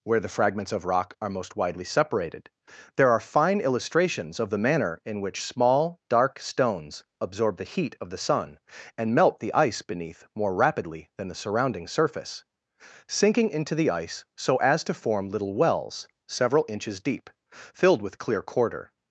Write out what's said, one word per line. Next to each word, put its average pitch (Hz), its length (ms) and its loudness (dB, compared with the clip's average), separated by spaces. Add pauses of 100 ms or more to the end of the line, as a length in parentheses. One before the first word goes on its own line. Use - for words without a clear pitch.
Where 113 160 2
the 92 160 -6
fragments 104 360 0
of 90 140 -4
rock 90 360 0
are 104 80 -4
most 92 260 -8
widely 90 280 -2
separated, - 680 -2 (460)
there 135 160 6
are 113 80 6
fine 170 420 2
illustrations 131 760 0
of 110 100 -2
the 107 80 0
manner 110 480 2
in 104 160 -6
which 98 220 -6
small, 135 560 2 (100)
dark 123 300 2
stones 95 640 -2 (180)
absorb 101 360 -2
the 95 120 -10
heat 156 320 -4
of 95 80 -12
the 82 80 -10
sun 90 400 -2 (400)
and 113 160 -2
melt 160 280 4
the 113 120 -4
ice 139 300 0
beneath 85 500 -10
more 104 220 -2
rapidly 101 600 -2
than 98 100 -8
the 87 80 -10
surrounding 104 520 -2
surface, - 560 -2 (640)
sinking 214 460 4
into 156 240 -2
the 151 160 2
ice 85 340 -6 (100)
so - 200 2
as 147 300 4
to 180 100 -2
form 101 340 -2
little 98 240 -4
wells, 101 540 0 (200)
several 131 400 2
inches 104 320 -8
deep, - 300 -4 (240)
filled - 480 2
with 101 160 -6
clear 101 240 -2
quarter. - 500 -2 (200)